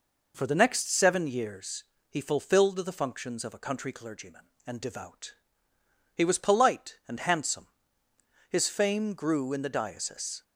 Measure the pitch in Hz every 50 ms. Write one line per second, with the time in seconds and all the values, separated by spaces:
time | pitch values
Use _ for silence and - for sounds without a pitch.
0 | _ _ _ _ _ _ _ - 139 123 143 170 226 254 - - - - - -
1 | 196 185 175 185 165 143 123 123 113 104 98 95 - - - - - _ _ _
2 | _ _ - 151 - - 151 135 - - 190 190 196 196 190 185 175 185 180 -
3 | 151 127 113 - - 127 120 113 - 113 - - - 135 135 123 - 135 120 -
4 | 117 113 107 - - 92 82 - _ _ _ _ _ - 120 117 - 123 - 101
5 | 90 90 - _ - - - _ _ _ _ _ _ _ _ _ _ _ _ _
6 | _ _ _ - 170 170 180 - - - 202 220 254 247 151 - _ - - _
7 | _ - 120 117 - 175 175 156 135 - - - - _ _ _ _ _ _ _
8 | _ _ _ _ _ _ _ _ _ _ - 175 - - - - 208 202 202 214
9 | 214 214 196 - 151 151 160 147 131 127 139 139 135 139 120 127 110 101 85 95
10 | - - - - - - - - _ _ _